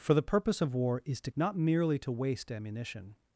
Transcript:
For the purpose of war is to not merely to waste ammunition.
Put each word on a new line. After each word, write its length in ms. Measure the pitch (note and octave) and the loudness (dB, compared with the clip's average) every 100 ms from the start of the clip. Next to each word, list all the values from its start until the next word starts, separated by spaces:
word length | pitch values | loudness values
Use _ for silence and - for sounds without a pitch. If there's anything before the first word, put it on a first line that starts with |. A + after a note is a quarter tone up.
For 140 | - | 6
the 80 | D3+ | 4
purpose 380 | D3+ G#3 G#3+ G3+ | 4 2 2 0
of 120 | D3+ | 0
war 300 | B2 B2 B2 | 2 0 0
is 160 | - B2+ | -4 -6
to 80 | - C#3 | -4 -2
not 200 | F3 F#3+ | -2 2
merely 400 | D#3+ E3 E3 C#3+ | 2 4 2 0
to 100 | - | -2
waste 400 | A#2 C3+ B2+ - | -2 -2 -2 -6
ammunition. 640 | A2 G#2+ A2 A#2 A2 F#2+ G#2 _ | -8 -8 -8 -8 -10 -14 -20 _